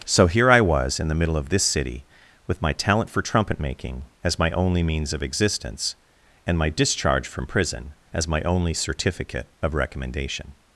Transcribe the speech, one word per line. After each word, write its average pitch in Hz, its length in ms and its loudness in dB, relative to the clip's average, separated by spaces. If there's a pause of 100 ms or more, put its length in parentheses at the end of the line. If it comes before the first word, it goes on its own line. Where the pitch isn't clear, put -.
So - 220 6
here 113 220 4
I 120 120 8
was 71 380 2
in 80 80 -2
the 78 80 0
middle 80 220 2
of 69 120 -4
this 98 140 2
city, 65 420 -2 (420)
with - 140 -4
my 78 120 2
talent 101 360 0
for 101 120 -2
trumpet 98 380 0
making 64 460 -6 (180)
as - 160 0
my 82 120 2
only 90 320 2
means 78 300 0
of 76 100 -6
existence, 67 720 -2 (500)
and 87 120 0
my 80 120 2
discharge 73 580 0
from - 180 -8
prison 71 480 -4 (180)
as 80 160 -2
my 78 140 0
only 87 320 0
certificate - 760 -4 (120)
of 76 120 -2
recommendation. 67 840 -6 (200)